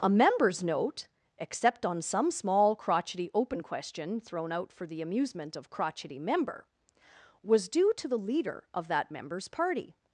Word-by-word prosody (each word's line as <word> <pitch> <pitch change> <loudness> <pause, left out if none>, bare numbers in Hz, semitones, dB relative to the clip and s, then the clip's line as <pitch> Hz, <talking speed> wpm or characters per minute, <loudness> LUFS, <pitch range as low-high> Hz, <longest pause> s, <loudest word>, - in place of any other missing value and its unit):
A 190 - +6
member's 205 - +6
note, 175 - -1 0.3
except 240 0 +1
on 170 -1 -1
some 325 - +2
small 205 - +4
crotchety 175 -2 -1
open 245 0 +1
question 170 +5 -6
thrown 165 -6 -6
out 170 +2 -4
for 180 - -10
the 160 0 -9
amusement 170 - -3
of - - -12
crotchety 155 -3 -5
member, 290 - -1 0.8
was 215 -2 +5
due 365 - +5
to 320 - -5
the 245 - +1
leader 235 +11 -2
of 175 -2 -4
that 150 -4 0
member's 160 +5 -8
party. 350 +2 -2
190 Hz, 160 wpm, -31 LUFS, 165-245 Hz, 0.8 s, A